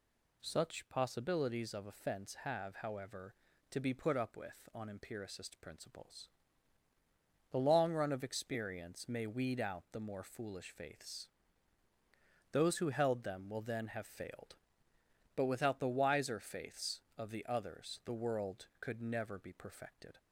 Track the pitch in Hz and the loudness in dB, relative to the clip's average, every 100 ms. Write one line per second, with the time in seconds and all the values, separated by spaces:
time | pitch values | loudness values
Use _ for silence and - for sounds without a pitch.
0 | _ _ _ _ - 151 165 - - 135 | _ _ _ _ -2 0 0 -2 -4 0
1 | 127 - 123 175 131 117 113 104 101 - | 2 0 0 2 2 0 -2 -4 -8 -6
2 | - 101 98 - 143 113 98 - 113 104 | -4 -4 -6 -8 -4 -4 -4 -6 -6 -4
3 | 98 95 95 - _ _ _ 139 131 127 | -8 -10 -12 -16 _ _ _ 0 0 2
4 | 165 131 110 - 82 - - 117 107 101 | 2 2 0 -4 -10 -12 -14 -8 -8 -8
5 | - 107 95 - 98 - 92 82 - - | -6 -6 -6 -8 -12 -12 -16 -14 -14 -16
6 | - - - _ _ _ _ _ _ _ | -16 -16 -18 _ _ _ _ _ _ _
7 | _ _ _ _ _ 131 131 165 165 160 | _ _ _ _ _ 4 8 8 8 4
8 | 147 135 135 - - 131 104 90 85 - | 2 2 -2 -4 -2 -2 -2 -4 -8 -10
9 | - 120 110 117 131 123 104 90 - 113 | -4 -2 0 2 2 2 0 -2 -6 -6
10 | 107 98 92 - 110 92 - - 78 - | -4 -6 -8 -8 -6 -6 -10 -10 -12 -10
11 | - - - _ _ _ _ _ _ _ | -10 -10 -12 _ _ _ _ _ _ _
12 | _ _ _ _ _ 135 165 - 170 123 | _ _ _ _ _ 4 6 4 2 6
13 | 139 120 107 92 98 110 113 113 110 113 | 6 4 0 -4 -4 -4 -2 -2 -2 -6
14 | 104 - 82 - - - _ _ _ _ | -8 -8 -8 -8 -16 -20 _ _ _ _
15 | _ _ _ - 131 127 143 131 131 123 | _ _ _ 2 2 4 4 4 2 6
16 | 139 143 131 107 - 95 - - - - | 6 6 4 -2 -4 -8 -8 -6 -6 -6
17 | _ - 110 110 - 120 95 - - - | _ -8 -6 -4 0 0 0 -10 -10 -8
18 | - 113 117 110 98 92 - _ - 113 | -4 -2 2 2 0 -4 -16 _ -6 -4
19 | 117 117 104 98 - - - - - _ | -2 -2 -2 -6 -10 -12 -14 -12 -14 _
20 | - - _ | -18 -18 _